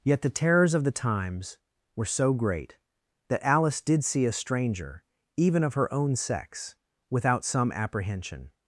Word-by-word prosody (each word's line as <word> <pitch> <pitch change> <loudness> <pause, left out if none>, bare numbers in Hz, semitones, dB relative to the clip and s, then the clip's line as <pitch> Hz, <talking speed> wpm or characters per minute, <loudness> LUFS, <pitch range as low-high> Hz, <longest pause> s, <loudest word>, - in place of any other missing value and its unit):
Yet 140 0 +2
the 140 - +1
terrors 170 +5 +4
of 165 -4 +2
the 140 - +1
times 95 -7 -4 0.4
were 115 - -3
so 130 +5 +2
great, 105 - -3 0.5
that - - -2
Alice 150 +1 +3
did 155 -2 +2
see 130 -1 +2
a 120 - 0
stranger 105 - -4 0.3
even 170 0 +3
of 145 -5 -1
her 140 - 0
own 140 -1 0
sex 120 - -5 0.3
without 125 -1 +1
some 120 -3 +1
apprehension. 100 -10 -6
125 Hz, 160 wpm, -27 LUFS, 105-145 Hz, 0.5 s, terrors